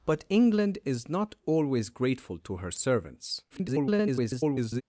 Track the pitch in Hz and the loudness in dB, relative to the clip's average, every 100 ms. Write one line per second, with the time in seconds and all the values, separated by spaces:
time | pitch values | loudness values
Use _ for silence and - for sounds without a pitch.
0 | - 156 - 202 240 208 208 185 - 123 | 0 -2 2 4 6 4 0 -2 -4 -4
1 | 120 175 208 - - 160 147 127 104 - | -2 -2 -2 -4 0 2 2 0 -2 -2
2 | 127 127 - 87 - 90 92 - 131 120 | 0 0 -6 -12 -8 -6 -6 -4 0 0
3 | 78 62 - - _ - 180 139 139 208 | -2 -16 -10 -10 _ -8 -2 0 2 2
4 | 208 131 113 127 151 135 113 117 | 2 0 -2 0 0 0 -2 -4